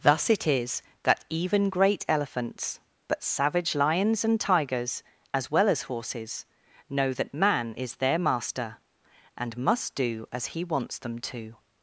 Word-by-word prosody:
Thus 150 +6 +5
it 215 -7 +3
is 125 -4 +1 0.2
that - - +4
even 185 +5 +2
great 195 +2 +3
elephants, 140 -6 -1 0.3
but - - -2
savage 160 +4 +1
lions 185 +10 +3
and 225 0 +3
tigers, 130 -11 +1 0.3
as - - -1
well - - +5
as - - +2
horses, 115 -2 -6 0.4
know 135 -1 +1
that 130 - -4
man 140 - +2
is 125 -1 -6
their 135 +5 +2
master, 120 -7 -1 0.6
and 120 -1 -5
must 215 - +1
do 115 -4 -2
as 125 -1 -3
he 165 - -5
wants 155 -8 -2
them 120 -1 -6
to. 115 -2 -8
140 Hz, 150 wpm, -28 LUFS, 120-175 Hz, 0.6 s, Thus